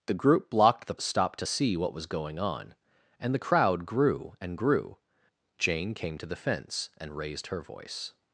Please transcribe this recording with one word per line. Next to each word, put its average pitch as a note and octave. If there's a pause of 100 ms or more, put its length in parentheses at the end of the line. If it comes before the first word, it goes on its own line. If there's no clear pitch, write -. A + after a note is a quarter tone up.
The A2
group C#3
blocked A2
the G2
stopped -
to F#2
see A2+
what E2
was D#2+
going D#2
on, F2+ (460)
and B2
the C3+
crowd F#2+
grew G2
and F2+
grew, G2+ (600)
Jane F2+
came D#2+
to E2+
the E2
fence -
and D2
raised D2+
her F2
voice. - (200)